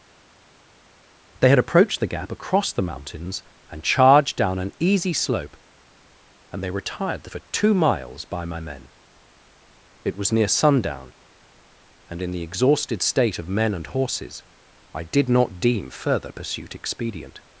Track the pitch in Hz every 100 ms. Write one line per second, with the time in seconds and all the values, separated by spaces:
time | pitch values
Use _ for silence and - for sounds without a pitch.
0 | _ _ _ _ _ _ _ - _ _
1 | _ _ _ - 127 135 - 170 214 -
2 | 104 82 90 107 - 196 - - 90 69
3 | 71 76 87 - - - - 80 - -
4 | 131 143 139 - 101 92 92 - 175 196
5 | 180 - - 107 71 - _ _ _ _
6 | _ _ _ _ _ 92 92 98 - -
7 | 190 101 - 87 - - 214 196 156 80
8 | 64 64 - 87 85 82 80 67 65 _
9 | _ _ _ _ _ _ _ _ _ _
10 | 104 90 101 113 104 - 151 139 85 69
11 | 65 - _ _ _ - _ _ _ _
12 | - 87 90 90 85 92 127 147 - 101
13 | - - 117 92 85 98 110 90 78 135
14 | 135 - 65 - - - _ - _ 80
15 | 82 143 123 123 123 90 120 117 65 -
16 | - 127 - - - - - - - -
17 | 117 95 67 - _ _